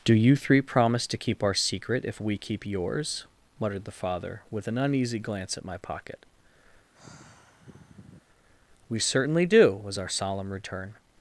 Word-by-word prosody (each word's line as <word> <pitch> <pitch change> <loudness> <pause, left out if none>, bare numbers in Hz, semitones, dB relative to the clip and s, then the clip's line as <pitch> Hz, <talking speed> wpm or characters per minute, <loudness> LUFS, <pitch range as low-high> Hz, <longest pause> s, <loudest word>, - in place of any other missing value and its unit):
"Do 115 - +6
you 120 +6 +7
three 135 -1 +5
promise 120 -2 +2
to - - -4
keep 115 -4 -4
our 100 -1 +3
secret 100 +6 0
if - - -7
we 105 0 -2
keep 105 +1 -7
yours?" 100 - -4 0.3
muttered 100 -2 -4
the 105 - -12
father 90 -3 -6
with 105 -1 -8
an 115 +2 -2
uneasy 130 -4 0
glance 100 -3 -6
at - - -15
my - - -9
pocket. - - -12 2.6
"We 115 - -3
certainly 150 - +3
do," 195 - +7
was 100 0 -6
our 95 -2 -6
solemn 95 0 -3
return. 95 +1 -10
110 Hz, 155 wpm, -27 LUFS, 100-125 Hz, 2.6 s, you